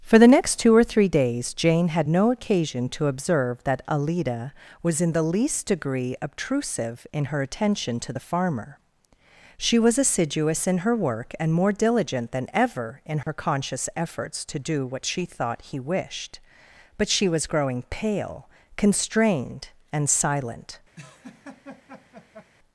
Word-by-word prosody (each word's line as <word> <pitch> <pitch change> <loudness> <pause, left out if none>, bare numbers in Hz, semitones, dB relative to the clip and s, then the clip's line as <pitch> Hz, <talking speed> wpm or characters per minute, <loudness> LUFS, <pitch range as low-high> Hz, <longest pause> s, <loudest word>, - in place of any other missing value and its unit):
For 225 - +8
the 235 - +12
next 295 +9 +7
two 230 -2 +6
or 230 - +9
three 225 -4 +3
days 125 -8 0
Jane 165 +1 +3
had 160 -2 0
no 195 +9 +4
occasion 160 - -1
to 150 -2 -2
observe 130 -3 -1
that 130 -2 -2
Alida 145 -5 -3 0.3
was 170 0 0
in 170 -2 +2
the 165 0 +1
least 200 - 0
degree 130 - -2
obtrusive 150 - -5
in 150 -2 -2
her 145 0 -3
attention 135 - -2
to 140 - -8
the 130 - -8
farmer. 150 - -4 0.8
She 235 -1 +3
was 235 +2 +4
assiduous 160 - +2
in 185 -1 +2
her 235 +5 +1
work 125 - -4
and 160 0 0
more 185 +5 +3
diligent 200 - 0
than 130 -1 -5
ever 140 - -1
in 155 -1 -4
her 155 +2 -7
conscious 135 -5 -3
efforts 165 0 -6
to 155 - -7
do 135 0 -3
what 130 0 -9
she 180 -1 -2
thought 120 -8 -6
he 145 - -10
wished; 175 +9 -6 0.6
but 210 - -1
she 200 - +4
was 160 -4 0
growing 135 -6 -1
pale, 215 -2 -5 0.3
constrained, 205 - +1 0.2
and 145 -2 -1
silent. 140 -6 0
160 Hz, 150 wpm, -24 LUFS, 130-200 Hz, 0.8 s, the